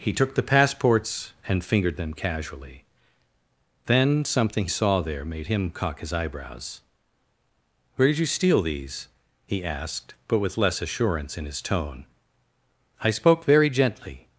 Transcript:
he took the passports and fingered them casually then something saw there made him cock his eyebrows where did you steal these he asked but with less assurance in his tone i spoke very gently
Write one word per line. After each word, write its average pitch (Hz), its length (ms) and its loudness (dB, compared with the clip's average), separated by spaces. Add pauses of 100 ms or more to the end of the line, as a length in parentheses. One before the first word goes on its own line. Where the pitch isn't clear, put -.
he 101 120 0
took 131 200 2
the - 80 2
passports 135 920 2 (140)
and 95 160 0
fingered 90 320 2
them 80 200 -8
casually 71 720 -8 (1000)
then 139 400 2
something 110 420 0
saw 98 320 2
there 76 240 -4
made 80 240 -6
him 95 240 0
cock 80 300 -6
his 80 120 -8
eyebrows 73 720 -8 (1120)
where 131 120 4
did 147 100 2
you 165 80 0
steal 156 380 2
these 71 460 -6 (360)
he 95 180 -4
asked 78 520 -8 (120)
but 110 120 2
with 98 180 -2
less 98 240 2
assurance 82 560 -2
in 80 80 -6
his 71 160 -8
tone 73 460 -4 (920)
i 113 100 2
spoke 165 340 4
very 151 240 6
gently 123 580 -2 (120)